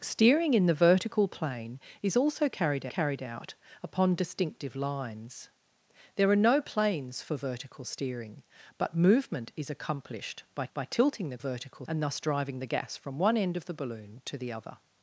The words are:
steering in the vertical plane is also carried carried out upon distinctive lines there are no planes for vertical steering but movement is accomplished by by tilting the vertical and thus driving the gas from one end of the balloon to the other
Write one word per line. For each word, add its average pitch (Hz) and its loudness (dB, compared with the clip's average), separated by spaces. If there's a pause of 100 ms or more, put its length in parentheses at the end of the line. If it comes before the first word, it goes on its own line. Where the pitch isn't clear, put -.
steering 277 4
in 190 6
the 170 6
vertical 185 6
plane 123 -6 (220)
is 202 2
also 294 2
carried 143 0
carried 139 -2
out 120 -10 (260)
upon 185 2
distinctive 156 -4
lines 131 -6 (680)
there 196 4
are 202 6
no 254 6
planes 180 -2
for 156 -4
vertical 131 -6
steering 123 -6 (340)
but - -2
movement 175 4
is 151 -6
accomplished - -6 (100)
by 131 -4
by 135 -4
tilting 233 0
the 127 -8
vertical 127 -8
and 156 0
thus 147 -2
driving 139 -2
the 127 -6
gas - -4
from 139 -8
one 214 2
end 185 0
of 170 -6
the 170 -8
balloon 113 -8
to 139 -8
the 120 -6
other - -12 (240)